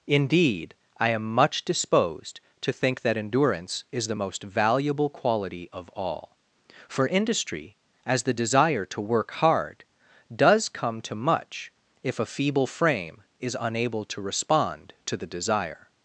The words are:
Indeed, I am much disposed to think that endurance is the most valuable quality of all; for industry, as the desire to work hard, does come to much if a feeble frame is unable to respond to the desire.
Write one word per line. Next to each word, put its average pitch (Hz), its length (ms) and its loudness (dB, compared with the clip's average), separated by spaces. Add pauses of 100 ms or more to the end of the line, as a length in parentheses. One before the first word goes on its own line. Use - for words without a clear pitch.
Indeed, 143 680 2 (220)
I 113 120 2
am 110 140 0 (100)
much 131 320 2
disposed - 760 -2 (200)
to 131 120 -2
think 131 280 -2
that 110 160 0
endurance 107 760 -2
is 120 160 -4
the 110 80 -4
most 101 300 -6
valuable 135 680 0
quality 98 640 -2
of 90 180 -12
all; - 480 -8 (500)
for 131 200 2
industry, 185 680 -2 (300)
as 123 160 0
the 131 120 0
desire 120 520 2
to - 140 -8
work 107 320 0
hard, 123 520 0 (500)
does 175 340 6
come 113 340 -6
to - 120 -10
much - 580 -2 (300)
if 127 180 -4
a 113 60 0
feeble 139 400 0
frame 104 580 -2 (160)
is 113 200 -6
unable 113 460 -2
to - 160 -10
respond 95 720 -2 (120)
to 117 100 -4
the 92 100 -8
desire. 90 640 -4 (140)